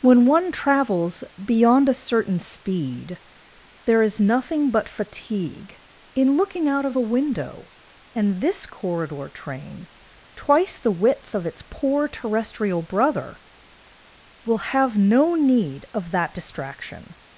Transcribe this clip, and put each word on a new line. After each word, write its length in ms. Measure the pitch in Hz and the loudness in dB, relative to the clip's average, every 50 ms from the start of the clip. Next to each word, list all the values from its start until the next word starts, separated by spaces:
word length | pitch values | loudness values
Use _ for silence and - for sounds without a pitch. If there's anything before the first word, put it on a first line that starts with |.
When 240 | - 254 254 247 240 | 6 8 6 8 6
one 260 | 247 294 339 359 370 | 6 4 4 2 0
travels 720 | - - - 277 277 269 277 262 196 175 170 175 - - - - - - 196 | -6 -2 0 0 2 2 2 0 0 0 0 -2 -4 -8 -14 -16 -16 -12 -4
beyond 440 | - 233 226 233 233 247 269 277 | 0 2 4 6 6 6 6 4
a 60 | 269 247 | 2 0
certain 460 | - - - 240 226 - - 185 175 | -2 -4 -2 0 0 0 0 -2 -2
speed, 800 | - - - - - 196 190 180 147 131 123 123 127 151 180 - - - - - - - - - - - - - - | -2 -6 -10 -8 -4 -4 -2 -2 -2 -4 -6 -8 -10 -12 -14 -14 -16 -20 -20 -20 -20 -20 -20 -20 -20 -20 -20 -6 0
there 160 | - 226 226 | 2 2 4
is 180 | 220 214 196 - | 2 2 2 2
nothing 520 | 208 196 226 262 254 - 330 302 294 269 | 2 2 2 0 0 -2 -2 0 0 2
but 180 | 214 226 - - | 2 0 -2 -2
fatigue 920 | - - 202 - - - - - 220 202 175 147 - 160 - - - - - - - - - - - | -6 -8 -6 -6 -8 -14 -8 -6 -4 -4 -4 -4 -6 -10 -16 -18 -20 -20 -20 -20 -20 -20 -20 -6 -2
in 220 | 262 269 262 277 | 2 2 2 4
looking 300 | 302 392 392 - 370 320 | 2 0 0 -2 -2 0
out 180 | 285 277 277 277 | 0 0 0 -2
of 120 | 269 240 | -2 -2
a 60 | 262 | -2
window, 680 | 240 214 233 254 285 302 226 165 135 127 120 - - - - - - - - - - - - | 0 0 0 0 0 0 -2 -4 -6 -8 -10 -16 -20 -20 -20 -20 -20 -20 -20 -20 -20 -8 -4
and 240 | 233 208 202 190 180 | 0 0 0 0 0
this 260 | 226 339 403 - - | 0 -2 -2 -2 -10
corridor 640 | - - - - 180 175 170 160 143 151 139 139 147 | -14 -12 -6 -4 -4 -2 -2 -4 -4 -6 -10 -10 -12
train, 600 | - - - - 135 135 143 143 143 - 180 - - - - - - - - - - | -14 -12 -10 -10 -10 -10 -10 -14 -14 -14 -16 -18 -20 -20 -20 -20 -20 -20 -20 -20 -20
twice 420 | - - - 285 311 381 - - - | -10 2 4 4 4 4 0 -4 -2
the 140 | - 233 | -2 -2
width 420 | 190 165 190 240 294 - - - - | 0 2 2 2 2 0 -6 -6 -6
of 100 | 202 165 | -4 -4
its 180 | 170 - - | -4 -8 -8
poor 440 | - - - - - 269 277 285 294 | -16 -16 -8 -2 -2 0 0 0 -2
terrestrial 760 | 294 - - - 220 214 220 220 - - - 220 202 180 170 | -2 -6 -8 -6 -2 -2 -2 -4 -4 -6 -4 -2 -2 -2 -2
brother, 600 | 165 - 185 196 240 302 254 156 127 120 - - - - - - - - - - - - - - - - - - - - - - - | -4 -2 0 2 2 2 0 -2 -8 -8 -14 -18 -20 -20 -20 -20 -20 -20 -20 -20 -20 -20 -20 -20 -20 -20 -20 -20 -20 -20 -20 -10 -2
will 140 | 226 226 214 | -2 -2 -2
have 380 | - - - 269 269 254 214 | -2 -2 0 2 2 2 2
no 380 | 208 196 196 220 254 302 339 349 | 2 4 4 6 4 4 4 2
need 500 | 330 294 262 254 240 190 143 135 139 - - | 2 4 4 4 2 2 0 -6 -10 -14 -8
of 180 | - 214 175 170 | -8 -8 -6 -2
that 220 | 170 180 170 - | -2 -2 -2 -2
distraction. 800 | - 175 - - - - 135 135 139 - - - - - - - 165 - - - - | -6 -10 -10 -8 -10 -10 -10 -10 -10 -14 -14 -14 -14 -16 -16 -18 -20 -20 -20 -20 -20